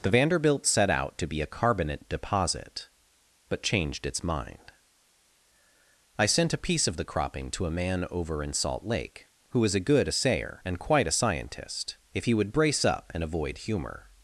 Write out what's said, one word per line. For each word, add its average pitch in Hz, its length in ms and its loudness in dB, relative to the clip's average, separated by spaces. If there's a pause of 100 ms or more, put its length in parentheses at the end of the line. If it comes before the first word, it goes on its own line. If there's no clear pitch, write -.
The 98 60 2
Vanderbilt 147 560 4
set 101 240 4
out 69 300 0
to 85 80 -2
be 76 140 -4
a 76 60 -2
carbonate 85 600 0
deposit, - 800 -2 (600)
but - 120 -4
changed 78 440 -2
its - 180 -4
mind. 67 480 -6 (1500)
I 107 80 4
sent 165 280 4
a 156 40 0
piece - 300 0
of 87 100 -2
the 80 80 -2
cropping 69 460 -4
to - 140 -2
a 80 60 0
man 90 380 -2
over 80 320 -4
in 71 120 -4
Salt 64 300 -2
Lake, 90 440 -6 (220)
who 120 140 4
is 98 120 2
a 101 40 4
good 113 280 4
assayer 80 580 -2
and - 140 -4
quite 139 280 2
a 78 40 0
scientist, - 880 -4 (160)
if 95 120 -4
he 117 100 2
would 104 180 2
brace 151 340 2
up - 280 0
and 82 80 -2
avoid 78 360 -4
humor. 57 520 -6 (140)